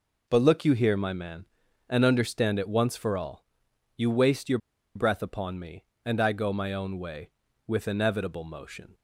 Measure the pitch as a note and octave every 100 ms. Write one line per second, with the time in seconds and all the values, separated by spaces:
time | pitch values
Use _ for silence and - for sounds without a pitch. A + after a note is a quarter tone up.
0 | _ _ _ A#2+ C3+ D#3+ D#3 B2 A#2 G2
1 | F#2+ F#2 F2 E2 - _ _ _ _ B2
2 | B2+ B2 A2+ - A2 G2+ G2 A2 B2 -
3 | A2+ F#2+ D#2 - _ _ _ _ _ -
4 | A#2 A#2 C3 C3+ - B2 _ _ _ G2+
5 | A2+ G2+ G2+ - F#2 F#2 E2+ F#2 _ _
6 | A#2+ A2+ A2 G#2 G#2 G2+ G2 G2 F#2+ F#2+
7 | F2 D2+ D2+ _ _ _ - A2 G#2+ G2+
8 | A2 G#2 F#2 E2 D#2+ D#2 - - - _